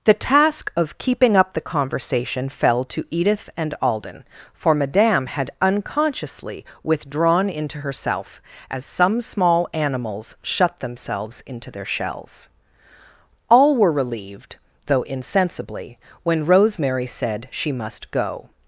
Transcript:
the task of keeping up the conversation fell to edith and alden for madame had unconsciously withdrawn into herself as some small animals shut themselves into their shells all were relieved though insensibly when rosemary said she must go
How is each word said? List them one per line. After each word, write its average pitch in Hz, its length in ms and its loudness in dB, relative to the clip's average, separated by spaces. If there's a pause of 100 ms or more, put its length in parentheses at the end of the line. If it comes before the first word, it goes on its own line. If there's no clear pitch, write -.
the 214 120 6
task 294 600 2
of 165 220 -2
keeping 240 400 2
up 185 160 2
the 151 80 -4
conversation 135 880 -2
fell 123 360 0
to - 260 -6
edith 180 440 -2
and 156 280 -4
alden 110 400 -4 (280)
for - 220 0
madame 147 540 2
had 131 240 -4 (100)
unconsciously 196 1040 -2 (160)
withdrawn 165 720 0
into 151 300 -6
herself 135 640 -4 (300)
as 127 140 -4
some 196 340 2
small 175 540 2
animals 123 680 -4
shut - 380 0
themselves 117 640 -4
into 120 280 -8
their 98 160 -10
shells - 600 -6 (1040)
all 277 240 6
were 208 160 4
relieved 117 640 -6 (300)
though 135 180 2
insensibly 127 960 0 (240)
when 160 220 2
rosemary 156 600 4
said 113 440 -2
she - 220 -4
must - 400 -6
go 101 380 -4 (160)